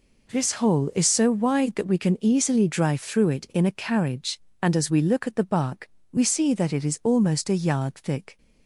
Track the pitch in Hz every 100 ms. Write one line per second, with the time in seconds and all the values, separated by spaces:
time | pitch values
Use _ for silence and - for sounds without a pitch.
0 | _ _ _ 254 262 - 233 156 139 -
1 | 165 - 226 214 247 277 262 - 190 185
2 | 185 180 220 262 - 240 196 165 160 143
3 | - 226 196 135 - 170 185 - - 226
4 | 151 127 - - - _ 175 165 151 156
5 | 160 254 254 226 190 185 131 151 - -
6 | _ 233 240 - 302 220 165 147 147 147
7 | 226 247 190 151 - 190 170 139 135 -
8 | - 143 - - _ _